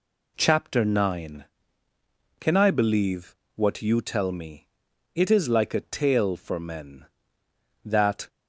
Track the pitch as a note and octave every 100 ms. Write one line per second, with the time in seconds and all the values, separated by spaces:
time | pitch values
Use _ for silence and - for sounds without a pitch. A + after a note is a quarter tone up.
0 | _ _ _ - - D#3 _ B2 G#2+ G#2
1 | G2 F2+ D#2 D2 D2 _ _ _ _ _
2 | _ _ _ _ - F#3 G3+ C3+ A2+ G#2+
3 | G2 F2+ - _ _ - G#2 - G#2+ A#2
4 | - A2+ F#2+ F2+ D#2+ D2 _ _ _ _
5 | _ - F3+ G#3+ C#3+ A2+ A2 - - -
6 | C#3+ B2+ G2+ F2 - F2+ E2+ D#2+ C#2+ C2+
7 | C#2 _ _ _ _ _ _ _ A2 G#2
8 | G#2 G#2 - _